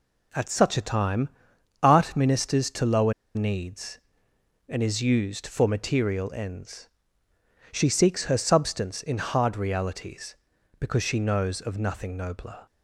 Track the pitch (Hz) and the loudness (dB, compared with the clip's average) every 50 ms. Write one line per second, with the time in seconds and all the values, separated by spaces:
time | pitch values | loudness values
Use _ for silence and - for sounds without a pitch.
0 | _ _ _ _ _ _ - 143 120 - - - 190 - - 123 110 - - 107 | _ _ _ _ _ _ -6 -6 -4 -4 2 2 2 4 4 -4 -4 -2 -2 0
1 | 101 95 95 113 135 - - _ _ _ _ _ _ _ _ _ - 135 147 165 | 0 0 0 0 -2 -4 -6 _ _ _ _ _ _ _ _ _ 6 8 8 8
2 | 165 - - 147 135 131 135 131 - - - 139 131 - _ - 127 117 113 110 | 6 2 0 2 2 2 2 0 0 0 0 0 0 -2 _ -2 0 2 2 4
3 | 110 110 107 _ _ _ _ 107 104 104 101 95 87 90 101 - - - - _ | 2 2 0 _ _ _ _ -2 -2 0 -2 -2 -6 -8 -12 -14 -16 -16 -16 _
4 | _ _ _ _ _ _ _ _ _ _ _ _ _ - - 120 113 110 104 107 | _ _ _ _ _ _ _ _ _ _ _ _ _ -6 -2 0 0 0 0 0
5 | 120 123 123 117 104 98 101 - - - - - 127 104 107 104 - - 147 135 | 2 4 4 4 2 -2 -6 -10 -12 -10 0 2 2 2 2 -2 -2 -2 0 0
6 | 117 104 95 95 95 - - 120 107 95 90 95 95 - - - - _ _ _ | 0 0 0 -2 -4 -6 -6 -8 -8 -8 -8 -10 -14 -16 -18 -20 -20 _ _ _
7 | _ _ _ _ _ _ _ _ _ _ _ _ _ - - - - 139 - - | _ _ _ _ _ _ _ _ _ _ _ _ _ -12 -2 0 0 2 4 4
8 | 175 190 180 - - - 139 - - - 170 160 147 - - - 104 92 - - | 4 4 4 0 -2 0 0 0 4 4 4 4 4 0 -4 -4 -6 -6 -6 -10
9 | - - 131 110 - - - 131 120 120 101 104 101 98 95 92 95 92 92 - | -6 -6 -4 -4 -4 0 0 2 2 2 0 -2 -2 0 0 0 -2 -2 -6 -8
10 | - - - - - - - _ _ _ _ _ _ _ _ _ - - - 120 | -12 -14 -14 -14 -18 -18 -18 _ _ _ _ _ _ _ _ _ -6 0 0 0
11 | - - - 110 107 107 104 101 95 92 92 - - 117 95 104 107 101 - - | 0 0 -2 0 0 2 2 2 0 0 -4 -4 -6 -6 -4 -2 -2 -2 -4 -4
12 | - 92 92 92 92 90 90 - - 90 - - - _ _ _ | -8 -8 -6 -6 -6 -6 -8 -8 -12 -14 -16 -16 -20 _ _ _